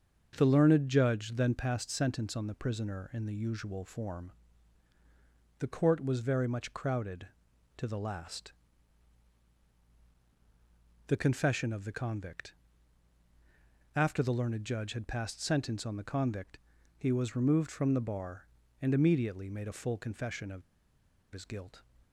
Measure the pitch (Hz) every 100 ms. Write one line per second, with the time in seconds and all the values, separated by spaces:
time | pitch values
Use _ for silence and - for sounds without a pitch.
0 | _ _ _ - 139 139 151 156 135 135
1 | 123 110 110 117 123 120 131 123 - -
2 | 135 123 107 117 107 104 131 110 107 95
3 | 95 117 107 104 113 110 107 95 92 -
4 | 104 87 90 - _ _ _ _ _ _
5 | _ _ _ _ _ _ 131 - 165 160
6 | 135 123 117 131 123 120 - - 139 127
7 | 101 90 95 _ _ _ _ - 123 104
8 | 107 92 82 - - _ _ _ _ _
9 | _ _ _ _ _ _ _ _ _ _
10 | - _ _ _ _ _ _ _ _ _
11 | - 139 143 127 151 120 120 107 104 -
12 | 120 110 92 85 - _ _ _ _ _
13 | _ _ _ _ _ _ _ _ _ 147
14 | 151 - 127 120 120 113 104 113 107 120
15 | 104 120 113 - - 151 127 107 117 101
16 | 101 139 131 104 - - _ _ - _
17 | 135 123 123 123 127 156 151 - 139 131
18 | 110 98 92 92 _ _ _ _ 135 139
19 | 160 156 113 92 98 104 104 - 127 113
20 | 117 101 120 - 98 95 - _ _ _
21 | _ _ _ 98 - 104 92 - _ _
22 | _